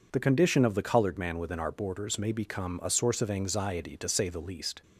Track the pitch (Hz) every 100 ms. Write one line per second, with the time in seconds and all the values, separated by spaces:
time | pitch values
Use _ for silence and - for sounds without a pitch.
0 | _ 135 139 131 175 147 123 101 - 120
1 | 98 90 87 82 82 85 80 73 101 92
2 | 107 - 104 110 104 - 90 87 - -
3 | 120 - 107 98 98 104 98 87 78 69
4 | 87 - 92 85 85 85 - - _